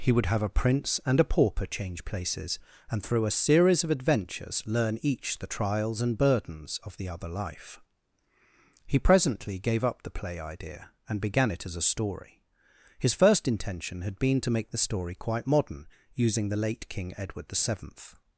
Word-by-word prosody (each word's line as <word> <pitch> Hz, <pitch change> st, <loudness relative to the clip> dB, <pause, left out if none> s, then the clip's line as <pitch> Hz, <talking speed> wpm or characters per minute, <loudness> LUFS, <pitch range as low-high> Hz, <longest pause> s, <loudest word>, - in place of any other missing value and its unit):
He 125 Hz, -, +3 dB
would 120 Hz, 0 st, +3 dB
have 115 Hz, -1 st, +1 dB
a 105 Hz, -, 0 dB
prince 130 Hz, +8 st, +1 dB
and 130 Hz, +1 st, +3 dB
a -, -, +9 dB
pauper -, -, +1 dB
change 90 Hz, -4 st, -7 dB
places, 90 Hz, -4 st, -3 dB, 0.3 s
and 110 Hz, -3 st, -3 dB
through 115 Hz, -2 st, +1 dB
a 105 Hz, -, +1 dB
series 175 Hz, +4 st, +6 dB
of 165 Hz, -, -2 dB
adventures 130 Hz, -, 0 dB
learn 110 Hz, 0 st, 0 dB
each 140 Hz, -4 st, -1 dB
the -, -, -7 dB
trials 105 Hz, +2 st, -1 dB
and 120 Hz, -2 st, 0 dB
burdens 100 Hz, -, +1 dB
of 105 Hz, -, -14 dB
the 95 Hz, -, -7 dB
other 85 Hz, -1 st, -9 dB
life. 85 Hz, -, -8 dB, 1.1 s
He -, -, +3 dB
presently 135 Hz, -, +4 dB
gave 115 Hz, +4 st, 0 dB
up 125 Hz, -2 st, -1 dB
the -, -, -10 dB
play 85 Hz, -1 st, -7 dB
idea, 80 Hz, 0 st, -11 dB, 0.2 s
and 105 Hz, -, -2 dB
began 110 Hz, +4 st, +2 dB
it 90 Hz, -, -8 dB
as 90 Hz, -2 st, -8 dB
a 85 Hz, -2 st, +4 dB
story. 105 Hz, -4 st, -4 dB, 0.6 s
His 130 Hz, -, +2 dB
first 195 Hz, -, +6 dB
intention 95 Hz, -, -4 dB
had 95 Hz, -1 st, -7 dB
been 135 Hz, 0 st, +3 dB
to 125 Hz, -1 st, -2 dB
make 115 Hz, -1 st, -2 dB
the 115 Hz, -, +3 dB
story 90 Hz, -4 st, -5 dB
quite 115 Hz, +4 st, -4 dB
modern, 135 Hz, -, +1 dB, 0.3 s
using 115 Hz, -3 st, +1 dB
the 105 Hz, +1 st, -2 dB
late 110 Hz, +2 st, -4 dB
King 90 Hz, -4 st, -8 dB
Edward 95 Hz, -2 st, -10 dB
the -, -, -2 dB
Seventh. -, -, -3 dB
110 Hz, 185 wpm, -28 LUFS, 95-125 Hz, 1.1 s, a